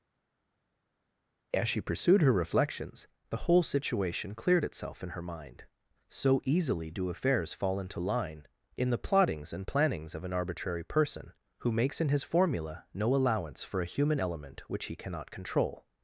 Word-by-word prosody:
As -, -, +2 dB
she -, -, +1 dB
pursued 180 Hz, +1 st, +5 dB
her 135 Hz, -4 st, +7 dB
reflections, 85 Hz, -7 st, 0 dB, 0.2 s
the 115 Hz, -, -3 dB
whole 175 Hz, +7 st, +5 dB
situation 100 Hz, -, -1 dB
cleared 175 Hz, +7 st, +3 dB
itself -, -, -4 dB
in -, -, -5 dB
her -, -, -7 dB
mind; 85 Hz, -4 st, -10 dB, 0.4 s
so 135 Hz, -1 st, +3 dB
easily 130 Hz, -, +1 dB
do 90 Hz, +2 st, -3 dB
affairs 90 Hz, -1 st, 0 dB
fall 95 Hz, 0 st, -1 dB
into 95 Hz, -1 st, -6 dB
line, 85 Hz, -, -2 dB, 0.3 s
in 125 Hz, 0 st, +1 dB
the 120 Hz, -, +1 dB
plottings 135 Hz, -, +2 dB
and 95 Hz, +3 st, -7 dB
plannings 135 Hz, -, +1 dB
of 80 Hz, -, -7 dB
an 90 Hz, -, -5 dB
arbitrary 90 Hz, -1 st, -3 dB
person, 155 Hz, -, 0 dB, 0.3 s
who 120 Hz, -, 0 dB
makes 130 Hz, +8 st, +1 dB
in 150 Hz, -, +2 dB
his 145 Hz, -1 st, +2 dB
formula 155 Hz, -, +1 dB
no 110 Hz, +8 st, +1 dB
allowance 110 Hz, -, +1 dB
for 95 Hz, -, -3 dB
a 85 Hz, 0 st, -4 dB
human 145 Hz, 0 st, +2 dB
element 80 Hz, -, -4 dB
which -, -, -3 dB
he -, -, -6 dB
cannot -, -, -8 dB
control. -, -, -2 dB
105 Hz, 165 wpm, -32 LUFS, 85-140 Hz, 0.4 s, her